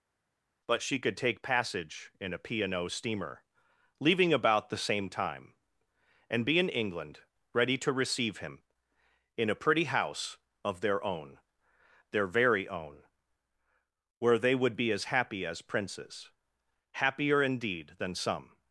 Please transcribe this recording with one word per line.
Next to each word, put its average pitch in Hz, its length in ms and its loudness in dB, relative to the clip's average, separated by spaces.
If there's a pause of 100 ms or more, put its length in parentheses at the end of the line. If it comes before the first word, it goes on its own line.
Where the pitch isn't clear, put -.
(680)
But 117 140 2
she 139 180 -2
could 110 180 0
take 120 260 0
passage 117 680 -2 (100)
in 92 120 -6
a 85 60 -8
P. 113 220 -4
and 95 120 0
O. 90 140 -2
steamer, 90 560 -6 (560)
leaving 175 340 4
about 110 360 4
the 107 80 -6
same 101 320 -2
time, 78 460 -6 (760)
and 117 180 0
be 156 140 2
in 185 100 0
England 87 500 -4 (320)
ready 123 260 2
to 143 140 0
receive 123 460 -2
him 71 240 -12 (760)
in 113 140 2
a 98 60 2
pretty 156 300 2
house 104 520 -2 (260)
of 95 160 -2
their 101 240 0
own, 78 360 -6 (720)
their 104 160 2
very 110 400 4
own, 76 340 -10 (1160)
where 117 180 6
they 127 160 4
would 123 220 2
be 117 160 2
as 98 140 0
happy 120 380 0
as 82 180 -6
princes, - 680 -6 (640)
happier 143 480 2
indeed 113 560 -2
than 92 160 -4
some! 76 380 -4 (180)